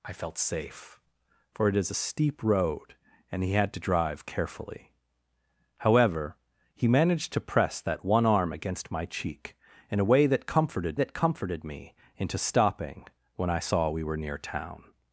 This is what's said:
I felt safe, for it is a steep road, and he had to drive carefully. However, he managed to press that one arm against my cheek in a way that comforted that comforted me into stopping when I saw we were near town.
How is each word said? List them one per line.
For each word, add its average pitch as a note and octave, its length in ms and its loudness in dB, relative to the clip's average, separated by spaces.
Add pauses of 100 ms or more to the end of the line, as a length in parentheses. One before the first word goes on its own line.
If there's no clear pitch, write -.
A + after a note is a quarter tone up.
I G2 100 -12
felt E2 240 -8
safe, - 600 -6 (540)
for G#2+ 140 2
it G2 80 2
is G2 160 0
a - 40 -8
steep - 480 -2
road, F#2+ 520 0 (360)
and F#2 140 -2
he F#2 80 0
had G2+ 220 2
to F#2 60 -8
drive E2 460 0
carefully. - 680 -8 (840)
However, G#2 580 4 (380)
he A#2+ 140 0
managed D#3 460 4
to A2 60 2
press - 420 0
that E2 220 -4
one A2 200 4
arm G2 280 4
against F2+ 380 -8
my D#2+ 140 -4
cheek - 520 -10 (340)
in G#2 100 0
a G2+ 40 2
way C3+ 220 6
that C3 200 0
comforted F#2+ 540 0
that - 200 -2
comforted F2+ 520 -2
me D2 300 -10 (220)
into F#2+ 220 -4
stopping F#2 680 0 (300)
when F2+ 140 0
I E2+ 80 0
saw E2 320 0
we D#2+ 140 -4
were D#2 120 -4
near D2+ 220 -6
town. D#2 460 -10 (300)